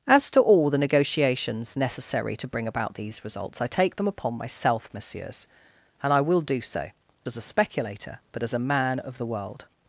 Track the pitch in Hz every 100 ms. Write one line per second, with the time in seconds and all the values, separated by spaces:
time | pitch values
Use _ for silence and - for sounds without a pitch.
0 | - 277 - 269 220 190 147 139 143 147
1 | 147 - 135 127 - 113 117 - 131 -
2 | - 120 110 110 127 120 113 120 110 -
3 | 107 110 113 101 95 - - - 185 -
4 | 202 - 123 117 117 - 131 113 - 104
5 | - 92 90 - - _ _ _ _ _
6 | 143 143 147 180 151 131 - - 73 _
7 | _ _ 127 117 - - 208 - 107 104
8 | - 117 _ 117 117 120 127 143 131 131
9 | - 127 117 110 98 104 - _